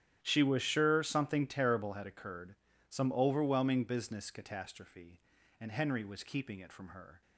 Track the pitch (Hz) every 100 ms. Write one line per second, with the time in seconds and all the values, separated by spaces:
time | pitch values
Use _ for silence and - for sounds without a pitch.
0 | _ _ - 147 139 131 - 156 151 156
1 | 151 151 143 147 135 143 127 117 104 98
2 | 98 - 104 90 90 101 _ _ _ -
3 | 131 123 135 139 143 135 131 131 113 123
4 | 110 107 - - - 101 90 - 98 92
5 | 85 87 _ _ _ _ 110 110 151 123
6 | 101 98 - 143 123 98 92 - 92 95
7 | 85 87 _